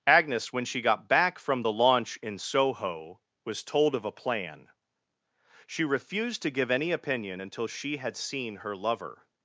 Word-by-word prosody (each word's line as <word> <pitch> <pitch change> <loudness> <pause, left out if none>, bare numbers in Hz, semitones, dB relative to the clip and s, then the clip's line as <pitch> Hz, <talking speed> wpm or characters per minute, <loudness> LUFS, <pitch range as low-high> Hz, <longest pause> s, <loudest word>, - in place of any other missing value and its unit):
Agnes, 140 -9 +7
when 125 -1 -2
she 130 +1 -3
got 120 - +2
back 180 0 +5
from 135 -4 -1
the 115 -1 +1
launch 120 +1 +4
in 105 -2 -7
Soho, 115 -12 -1 0.2
was - - -6
told 150 -1 +3
of - - -5
a - - -3
plan. - - -5 1.0
She 165 - -2
refused 205 - -2
to - - +1
give 130 -2 -1
any 150 +7 +2
opinion 115 - -3
until 100 +4 -6
she 145 +6 -5
had 130 - -6
seen 120 -7 -5
her 105 0 -7
lover. 115 +4 -4
125 Hz, 170 wpm, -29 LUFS, 110-145 Hz, 1.0 s, Agnes